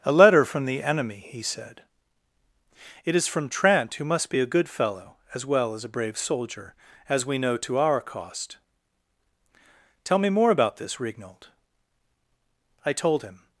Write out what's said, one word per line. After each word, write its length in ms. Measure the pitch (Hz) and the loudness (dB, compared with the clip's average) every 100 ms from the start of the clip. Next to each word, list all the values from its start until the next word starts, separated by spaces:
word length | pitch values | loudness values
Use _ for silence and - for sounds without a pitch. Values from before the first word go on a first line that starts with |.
"'A 80 | - | 2
letter 340 | 151 208 175 | 8 10 8
from 200 | 127 147 | 4 -2
the 160 | 131 131 | -4 -4
enemy,' 460 | 143 151 117 101 - | -2 -2 -4 -10 -16
he 120 | 123 | -10
said. 420 | - - 110 - _ _ _ _ _ _ _ _ _ _ - - | -10 -10 -14 -20 _ _ _ _ _ _ _ _ _ _ -20 -8
'It 100 | - | -2
is 120 | 170 - | 0 0
from 220 | 165 139 | -4 -6
Trant, 460 | - 196 190 113 | 2 4 4 0
who 100 | - | -8
must 240 | 147 165 - | -2 -2 0
be 100 | 135 | -2
a 60 | |
good 240 | 127 175 165 | 2 0 0
fellow 480 | - 113 92 85 _ _ | -2 -2 -2 -16 _ _
as 120 | 123 | -12
well 280 | 131 139 117 | -2 0 0
as 100 | 110 | -6
a 60 | 113 | -8
brave 280 | 117 110 104 | -6 -6 -6
soldier, 580 | - 135 120 - 95 _ - - - | -4 -4 -4 -12 -16 _ -20 -20 -2
as 180 | 139 | -2
we 120 | 123 135 | 0 0
know 200 | 127 120 | 0 -2
to 200 | - 127 | -2 0
our 240 | 156 135 | 2 0
cost. 560 | - 104 90 - - - _ _ _ _ _ _ _ _ _ _ _ _ _ _ | -4 -14 -12 -14 -14 -16 _ _ _ _ _ _ _ _ _ _ _ _ _ _
Tell 140 | - 190 | -2 0
me 120 | 202 | 2
more 220 | 196 233 | 2 2
about 260 | 170 110 - | 4 2 0
this, 220 | - - | -12 -8
Rignold.' 500 | 113 107 95 92 - _ _ _ _ _ _ _ _ _ _ _ _ _ | -8 -8 -18 -20 -20 _ _ _ _ _ _ _ _ _ _ _ _ _
"I 80 | 147 | -6
told 280 | 143 165 151 | -2 0 0
him. 200 | 110 92 _ _ | -4 -18 _ _